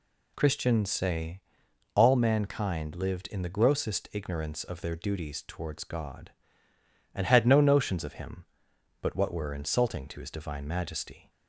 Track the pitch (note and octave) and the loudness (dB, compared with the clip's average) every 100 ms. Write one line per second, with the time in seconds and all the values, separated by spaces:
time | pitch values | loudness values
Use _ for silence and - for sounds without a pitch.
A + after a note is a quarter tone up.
0 | _ _ _ - D3 - B2+ A2+ G2+ - | _ _ _ 2 2 4 2 4 2 0
1 | F#2+ E2 D#2+ F2+ _ _ _ _ _ - | 0 0 -4 -10 _ _ _ _ _ 4
2 | A#2+ C3 A#2 A2 G#2 - G#2 E2+ D#2 F2 | 6 6 4 2 -2 -2 -2 -2 -4 -2
3 | F#2+ F#2 - G2 F2 F#2+ A#2+ D3 - G2 | -2 -2 -4 -4 -4 2 4 4 -2 -6
4 | - G#2 G2 E2+ D#2 D2+ - F2 E2+ E2 | -6 -8 -4 -4 -4 -6 -8 -6 -4 -4
5 | G2+ G2 D#2 - - - D#2+ D2+ - E2 | -2 -2 -4 -8 -12 -8 -8 -8 -8 -6
6 | D2 C2 - _ _ _ _ _ _ _ | -6 -10 -16 _ _ _ _ _ _ _
7 | _ - F#2+ B2+ A2+ C#3+ C#3+ C#3+ - F#2 | _ -6 4 6 8 6 8 4 2 -4
8 | D2+ - C#2 F2 - _ _ _ _ _ | -4 -8 -12 -12 -16 _ _ _ _ _
9 | E2 F2 F#2+ E2+ D2+ C#2+ C#2+ - B2 D#2 | -4 0 -2 -2 -4 -4 -2 0 0 -2
10 | C#2 - C#2 D#2 D2+ C#2+ C#2+ F2+ F2 - | -8 -12 -10 -8 -6 -6 -2 -2 -2 -6
11 | - C2+ _ _ | -10 -16 _ _